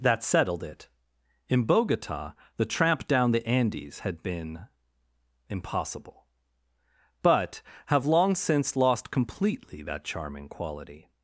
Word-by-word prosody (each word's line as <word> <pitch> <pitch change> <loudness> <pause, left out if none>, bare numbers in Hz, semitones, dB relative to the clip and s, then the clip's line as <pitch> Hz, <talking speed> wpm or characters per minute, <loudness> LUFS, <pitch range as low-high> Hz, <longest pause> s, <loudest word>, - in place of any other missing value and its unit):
That 115 -3 +3
settled 85 -6 +2
it. - - -12 0.6
In 125 -1 +3
Bogota 225 - +1 0.2
the - - +1
tramp 165 -2 +2
down 125 -4 +4
the 115 0 0
Andes 110 - -1
had 90 -5 -5
been" 80 -3 -7 0.8
impossible," - - -6 1.0
but - - +3 0.3
have 145 -2 +3
long 175 +5 +5
since 150 -7 +1
lost 130 -2 +2
completely 125 - -2
that - - -7
charming 70 -3 -7
quality. 75 -2 -10
115 Hz, 120 wpm, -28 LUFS, -, 1.0 s, long